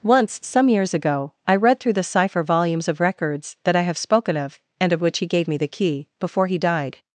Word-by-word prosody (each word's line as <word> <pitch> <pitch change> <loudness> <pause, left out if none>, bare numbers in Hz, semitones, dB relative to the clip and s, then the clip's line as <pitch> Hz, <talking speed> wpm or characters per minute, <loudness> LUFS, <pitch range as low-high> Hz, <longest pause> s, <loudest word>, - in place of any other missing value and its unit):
Once, 235 -1 +3
some 255 +1 +2
years 195 -7 +2
ago, 145 -3 -2
I 190 - +5
read 240 +5 +4
through 250 -3 0
the 190 -4 -2
cipher 185 -3 +1
volumes 165 0 0
of 170 0 -2
records 160 -5 -2
that 180 -2 +3
I 175 - +4
have 175 -2 -2
spoken 220 -7 +1
of, 140 0 -7 0.2
and 180 -2 +3
of 170 - -2
which 170 -1 +1
he 185 - -3
gave 170 -1 0
me 155 -3 -2
the 150 -1 -2
key 145 -2 -3
before 190 +1 0
he 185 -1 -1
died. 165 -7 -2
175 Hz, 235 wpm, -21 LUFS, 160-190 Hz, 0.2 s, I